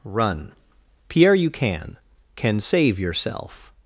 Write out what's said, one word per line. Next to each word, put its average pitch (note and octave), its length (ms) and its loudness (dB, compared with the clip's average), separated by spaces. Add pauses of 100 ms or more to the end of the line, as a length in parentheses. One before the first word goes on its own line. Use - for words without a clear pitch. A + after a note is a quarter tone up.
"Run, G2 500 -4 (560)
Pierre F3+ 260 6
you E3+ 160 0
can F#2 460 -6 (400)
can G#2+ 240 0
save B2 400 2
yourself." - 720 -8 (120)